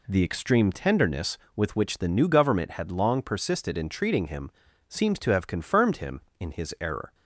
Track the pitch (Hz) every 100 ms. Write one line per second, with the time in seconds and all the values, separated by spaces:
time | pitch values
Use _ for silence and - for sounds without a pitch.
0 | - 95 87 - - 120 101 - 185 214
1 | 101 69 85 - _ - 104 107 101 -
2 | 90 95 185 151 143 98 - - 85 90
3 | 107 131 - 101 - 175 - 85 80 -
4 | 214 151 78 71 69 _ _ _ _ -
5 | 214 202 - 95 - 87 - 202 240 -
6 | 71 65 _ _ 85 80 80 - 80 73
7 | - _